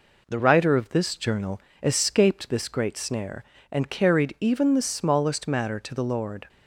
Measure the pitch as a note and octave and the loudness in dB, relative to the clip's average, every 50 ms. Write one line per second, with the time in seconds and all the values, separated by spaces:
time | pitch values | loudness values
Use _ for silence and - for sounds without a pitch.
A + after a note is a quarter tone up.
0 | _ _ _ _ _ _ A#2 A#2 A#2+ B2+ D3 E3 E3 D#3+ C#3+ C3 A2+ _ - E3 | _ _ _ _ _ _ -6 2 6 6 6 6 6 4 2 2 0 _ -2 -2
1 | F3+ - - - - A#2+ A2 G#2 G2 F#2+ G2 - _ _ _ _ - D3 C#3 - | -2 -2 -6 -4 -2 -2 -2 -2 -2 -6 -6 -8 _ _ _ _ -2 -2 0 0
2 | - - - - G3+ G3 - - - _ B2 A2+ - - - C3 A2+ G#2+ - - | -2 0 4 4 4 4 2 0 -6 _ -4 -4 -4 -6 -4 -4 -4 -4 -4 -8
3 | - - B2 A2+ G2+ F#2+ - - - _ _ - _ _ - C#3+ C3+ - - - | -8 -6 -6 -6 -6 -8 -12 -14 -16 _ _ -20 _ _ -4 -4 -4 -4 -2 2
4 | G3+ F3+ E3+ D#3+ D3 C#3 - _ G#3 A3+ B3 - C#4+ C#4 C#4 C4+ B3 - - - | 2 4 4 4 2 0 -4 _ -2 0 0 2 2 2 2 2 0 -4 -6 -4
5 | - D#3+ C#3+ D3 D3 D3+ D3+ - - - C#3+ B2 A#2 A2 G#2+ G#2 - - B2+ B2+ | 0 0 2 2 2 0 -4 -4 -4 -4 -2 -2 -2 -4 -6 -8 -8 -8 -6 -6
6 | B2+ B2 B2 A#2 A2 G#2 G#2 G#2 - - _ _ _ | -4 -4 -4 -4 -4 -6 -8 -12 -14 -18 _ _ _